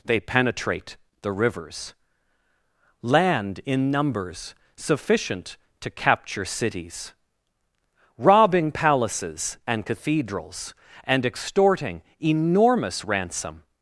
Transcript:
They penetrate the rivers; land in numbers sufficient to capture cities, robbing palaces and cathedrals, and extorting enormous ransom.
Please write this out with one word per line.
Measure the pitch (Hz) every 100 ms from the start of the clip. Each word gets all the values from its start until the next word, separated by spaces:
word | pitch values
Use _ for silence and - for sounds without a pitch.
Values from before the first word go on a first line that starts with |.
They | - 113
penetrate | - 127 123 - - 87 - - _ _
the | 104
rivers; | 98 117 92 76 - - _ _ _ _ _ _ _ _ _ _ _
land | 120 147 185 143 101 98 139
in | 135 135
numbers | 143 147 107 90 80 - - _
sufficient | - - 151 - 226 - 95 - - _ _
to | -
capture | - 147 117 - -
cities, | 92 - 117 98 85 - - _ _ _ _ _ _ _ _ _ _ -
robbing | 135 202 214 180 156
palaces | - 160 139 110 - 90 78 - - -
and | 113 -
cathedrals, | 113 - 156 110 95 80 - - - _ -
and | - 131 123
extorting | - - - 196 185 117 85 _ _
enormous | 160 156 165 185 233 240 104 -
ransom. | 95 101 87 - 87 78 _ _